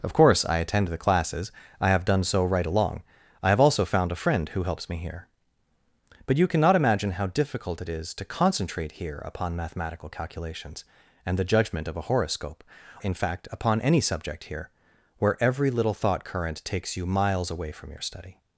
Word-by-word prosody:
of - - -5
course - - +8
I 85 - +1
attend 95 +4 +1
the 85 -1 -5
classes, 90 -3 +1 0.3
I 95 - +3
have 95 -2 +3
done 95 -2 +3
so 95 0 +2
right 90 -1 +1
along; 100 +4 0 0.4
I 95 - +3
have 100 - +5
also 135 -8 +6
found 90 -2 0
a 85 - -6
friend - - +1
who - - -3
helps - - -5
me 85 - -5
here. 80 0 -10 1.0
But 130 - +2
you 180 +2 +6
cannot 165 +2 +6
imagine 105 - +3
how 100 +2 -3
difficult 115 - -3
it 90 - -8
is 80 +1 -6
to 100 - -8
concentrate 95 - 0
here 75 -5 -9
upon 85 -2 -6
mathematical 85 -1 -7
calculations 80 -1 -10 0.4
and 90 +1 -1
the 95 -1 -1
judgment 110 -8 +2
of - - -6
a - - -8
horoscope 75 +1 -2 0.3
in 95 -3 -4
fact - - -4
upon 110 -1 0
any 155 +5 +5
subject - - -3
here, - - -10 0.5
where 105 0 +2
every 130 +3 +3
little 115 -4 +1
thought - - -1
current 80 -3 -5
takes - - -4
you 90 - -5
miles 95 -1 0
away 80 -2 -6
from - - -15
your - - -16
study. 95 +2 -8
95 Hz, 195 wpm, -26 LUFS, 85-110 Hz, 1.0 s, course